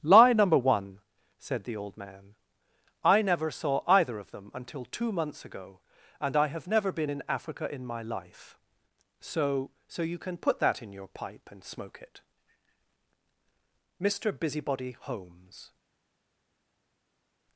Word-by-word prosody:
"Lie 220 +10 +11
number 205 -7 +6
one," 100 -7 +1 0.4
said 125 -7 -5
the 120 0 -6
old 100 -2 -8
man; 100 -1 -14 0.7
"I 210 - +7
never 175 -6 +1
saw 140 -3 -1
either 175 - +5
of 100 -2 -12
them 100 0 -13
until 125 +2 -8
two 235 - -3
months 160 -6 -4
ago, 95 0 -13 0.4
and 140 0 -2
I 150 0 +5
have 165 +4 -8
never 205 0 +2
been 155 -4 -2
in 145 -1 -4
Africa 155 - -4
in 130 -3 -8
my 120 -1 -6
life, 115 +1 -10 0.6
so 140 -3 -2 0.2
so 170 - -5
you 170 +1 -3
can 180 -2 -7
put - - 0
that - - +2
in 105 -4 -12
your 95 -1 -12
pipe - - -11
and - - -18
smoke - - -10
it, - - -19 1.8
Mister 200 +3 +1
Busybody 140 -7 -3
Holmes!" 90 -8 -12
140 Hz, 145 wpm, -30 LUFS, 105-170 Hz, 1.8 s, Lie